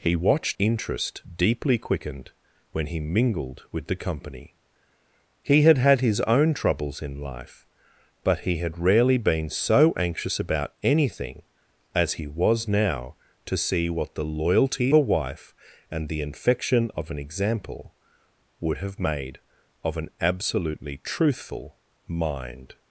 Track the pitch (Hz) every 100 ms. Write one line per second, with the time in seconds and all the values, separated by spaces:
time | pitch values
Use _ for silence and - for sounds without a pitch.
0 | 85 85 90 147 - - 104 117 - 65
1 | - - - 85 98 120 - 120 - 90
2 | 78 67 - _ _ _ _ 80 73 80
3 | 76 98 127 92 65 65 - 80 76 95
4 | - 73 - 65 67 _ _ _ _ _
5 | _ _ _ _ - 147 151 143 139 131
6 | 123 107 - 123 160 147 98 73 73 69
7 | 73 69 71 62 60 - _ _ _ _
8 | _ _ 95 85 92 82 85 82 87 107
9 | 127 127 95 80 78 - - 113 160 -
10 | 90 82 - - 90 78 73 _ 110 156
11 | 135 - 65 - _ _ _ _ _ 87
12 | 82 - 73 78 95 117 110 101 104 67
13 | 62 - _ _ - 92 - 87 85 82
14 | 78 - 78 78 82 98 131 - 127 151
15 | 123 87 65 69 - _ - - _ 80
16 | 76 78 73 - - 127 - 120 117 -
17 | 78 73 71 95 101 113 - - - _
18 | _ _ _ _ _ _ 82 76 98 98
19 | 85 73 67 - _ _ _ _ - 78
20 | 78 _ 85 90 - 107 82 76 76 71
21 | - - 160 - - 58 69 _ _ _
22 | - 85 80 69 64 64 64 - _